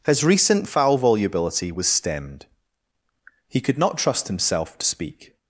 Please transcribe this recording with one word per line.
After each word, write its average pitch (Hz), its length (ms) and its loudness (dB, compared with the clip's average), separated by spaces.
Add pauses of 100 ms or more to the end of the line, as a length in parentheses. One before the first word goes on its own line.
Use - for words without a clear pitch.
His 147 180 2
recent 196 440 2
foul 139 300 2
volubility 92 760 0
was 87 180 -4
stemmed. 71 580 -4 (1000)
He 131 120 -2
could 127 180 -2
not 165 200 0
trust - 300 -2
himself 87 500 -4
to - 80 -6
speak. - 520 -8 (140)